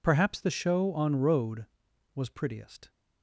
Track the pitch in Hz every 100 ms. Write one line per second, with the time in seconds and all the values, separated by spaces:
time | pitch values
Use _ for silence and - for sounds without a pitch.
0 | - 147 202 - 180 - 175 180 196 151
1 | 151 139 139 156 113 110 107 _ _ _
2 | _ 139 127 - 143 107 104 - - _
3 | _ _